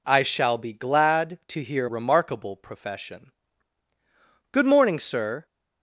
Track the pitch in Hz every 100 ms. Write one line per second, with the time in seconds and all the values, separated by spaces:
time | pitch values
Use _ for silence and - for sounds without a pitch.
0 | - 139 131 - 127 117 117 107 127 147
1 | 156 160 165 175 - 160 123 139 123 117
2 | 120 160 165 113 101 98 - 107 104 98
3 | - 90 _ _ _ _ _ _ _ _
4 | _ _ _ _ _ 262 269 285 247 156
5 | - 127 107 131 _ _ _ _